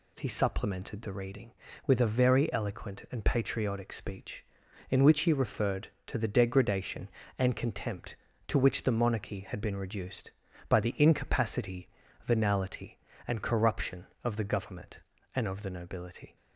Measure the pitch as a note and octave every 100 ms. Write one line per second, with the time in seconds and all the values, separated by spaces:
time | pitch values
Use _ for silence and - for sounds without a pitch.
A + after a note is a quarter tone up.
0 | _ - B2+ - B2 - A2 F#2 F#2+ G#2+
1 | G#2 F#2+ G2 G2+ A2+ _ - - - A#2+
2 | A2+ A2+ B2+ C3 D3 A#2 G#2 G#2 G#2 G2
3 | - A#2+ - A#2+ G#2+ A#2 G#2 G2 F#2 -
4 | - F#2+ - - _ _ _ - - C3+
5 | C#3 D#3 E3+ C#3 B2 - G2+ F#2+ - _
6 | - A#2 A2 A#2+ A#2+ C3 A2 G2 - -
7 | G#2 - - - B2+ A#2+ A#2+ - - F#2
8 | - - _ _ - C#3 C3+ - - A2+
9 | A#2 A2+ - G2 F#2+ G#2+ G#2 G2 F#2+ G2
10 | F#2 - - _ _ - - A2+ A2 -
11 | D3 D#3 - - A#2+ - G#2 F2+ - _
12 | _ _ - A2+ G#2+ G2 F#2+ - F2 _
13 | _ - - A2+ - A#2 A2+ - - F2+
14 | - _ B2 G#2+ G2+ G2+ - F2+ - -
15 | _ _ _ - G#2+ F#2+ G2 F2+ F2 F2+
16 | F2+ - - _ _